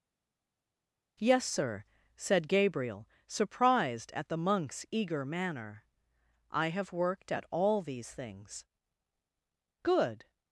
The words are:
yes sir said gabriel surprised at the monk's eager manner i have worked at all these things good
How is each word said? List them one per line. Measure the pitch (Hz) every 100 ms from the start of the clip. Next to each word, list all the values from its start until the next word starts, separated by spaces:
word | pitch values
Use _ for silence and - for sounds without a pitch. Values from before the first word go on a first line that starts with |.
| _ _ _ _ _ _ _ _ _ _ _ _
yes | 220 254
sir | - - 135 101 - _ _
said | _ - 190 151
gabriel | 196 202 151 123 101 - _ _
surprised | - 208 - 254 254 151 117 -
at | - -
the | 165
monk's | 170 202 147 - -
eager | 220 196 151 135
manner | 170 185 143 107 107 _ _ _ _ _ _ _
i | 147 160
have | 185 190
worked | 175 175 190 -
at | 143 -
all | 160 196 214
these | 151 127 113
things | - 120 98 104 - - _ _ _ _ _ _ _ _ _ _ _
good | - 359 147 110 - _ _